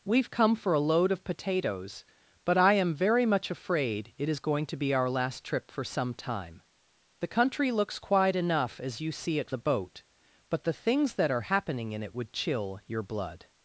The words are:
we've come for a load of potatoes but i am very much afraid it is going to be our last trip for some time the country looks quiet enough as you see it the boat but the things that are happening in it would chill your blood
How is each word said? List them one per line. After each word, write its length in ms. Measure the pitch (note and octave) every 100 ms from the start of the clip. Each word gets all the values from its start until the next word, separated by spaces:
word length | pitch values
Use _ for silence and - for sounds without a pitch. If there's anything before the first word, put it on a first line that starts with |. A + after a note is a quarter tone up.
we've 280 | - B3 -
come 240 | - A3
for 180 | A3+ G3
a 60 | D3+
load 320 | D3 E3 F#3
of 120 | F#3+
potatoes 800 | - E3+ - F#3 D3 F#2+ F#2+ - - _ _ _
but 140 | - F3+
i 160 | F#3
am 220 | G3+ F3+
very 300 | D3 F#3+ A#3+
much 260 | A#3 G3+ -
afraid 640 | F3 - E3 B2+ G#2+ G#2+ -
it 120 | D3
is 100 | D3
going 260 | - D3 D3+
to 100 | C#3
be 180 | C#3+
our 140 | C3+ B2+
last 340 | C3 B2+ -
trip 260 | - C3+ -
for 140 | -
some 320 | B2 - B2
time 480 | A#2+ - A2 E2+ E2 _ _ _ _ _ _
the 80 | E3+
country 440 | - C4 - C4+
looks 280 | A3+ G#3 -
quiet 360 | - G3 F#3+
enough 440 | F#3 E3+ D#3+ B2 -
as 220 | C3 A#2
you 100 | D#3
see 260 | - - D3+
it 140 | B2+
the 140 | B2+
boat 380 | D3+ B2 F2+ - _ _ _ _ _
but 140 | D#3+
the 80 | E3+
things 420 | D3+ - C4+ C#4
that 160 | - D#3
are 220 | B2 G2+
happening 400 | G3 - B2+ A2+
in 100 | G#2+
it 120 | G#2+
would 180 | A#2+ A#2
chill 460 | - - B2+ G2+ F#2+ -
your 160 | A2+
blood 440 | G2 G#2+ F2 D#2+ - _